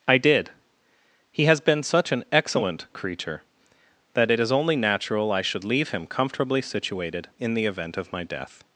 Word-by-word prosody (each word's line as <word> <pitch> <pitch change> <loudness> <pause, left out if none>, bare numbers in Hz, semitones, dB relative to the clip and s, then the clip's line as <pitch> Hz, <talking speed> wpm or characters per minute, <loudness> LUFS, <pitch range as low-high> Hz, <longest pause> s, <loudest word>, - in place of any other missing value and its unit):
"I 130 0 +8
did. 150 +4 +4 0.8
He 150 - +2
has 160 -2 +6
been 150 0 +3
such 170 +5 +2
an 125 -2 -1
excellent 120 - +1
creature, - - -7 0.7
that 115 -1 +3
it 115 - +4
is 115 +1 +1
only 150 +4 +3
natural 105 -2 0
I 95 -1 +1
should 95 - -2
leave 130 +9 +1
him 90 -5 -5
comfortably 135 - -1
situated 90 -8 -5
in 115 -2 -2
the 110 -1 0
event 90 -5 -5
of 95 - -6
my 90 -1 -5
death." - - -10
115 Hz, 180 wpm, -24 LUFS, 100-135 Hz, 0.8 s, I